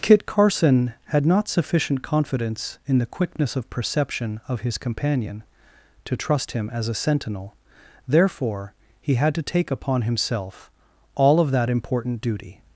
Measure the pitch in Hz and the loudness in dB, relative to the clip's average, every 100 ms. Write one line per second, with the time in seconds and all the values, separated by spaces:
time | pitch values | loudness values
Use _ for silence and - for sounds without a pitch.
0 | - 214 - - 208 - 156 127 123 - | 6 6 6 2 2 4 4 4 2 -6
1 | - 147 143 190 - - - 165 - 131 | -2 0 2 2 2 -2 0 -2 0 -4
2 | - 151 151 127 113 113 - - - 131 | 0 -2 0 -2 -2 -4 -10 -12 0 0
3 | 120 - 180 - 143 135 - - - 156 | 0 -2 -4 0 -2 -2 -6 -6 -4 -2
4 | 143 - 113 107 - 123 123 - 123 113 | -2 -4 -6 -6 -6 -4 -4 -4 -6 -4
5 | 147 139 104 104 - _ _ _ _ _ | -2 -2 -2 -8 -14 _ _ _ _ _
6 | - 117 - 143 - 117 107 117 113 113 | -8 -6 -2 -2 -2 -6 -4 -4 -4 -2
7 | - 151 - 98 98 _ _ - - - | 0 0 -2 -8 -10 _ _ -20 -20 -18
8 | - 151 185 - 123 101 98 _ _ _ | 2 4 4 0 -4 -4 -8 _ _ _
9 | - 123 151 151 - - - 131 - 127 | -2 2 2 0 -2 -2 -2 -4 0 0
10 | 113 117 - 110 95 - - _ _ _ | 0 -2 -2 -4 -6 -14 -20 _ _ _
11 | _ - 139 160 151 131 120 123 - 127 | _ 2 4 6 4 2 2 0 0 -2
12 | 123 117 120 104 95 - _ | -2 -2 -2 -4 -8 -18 _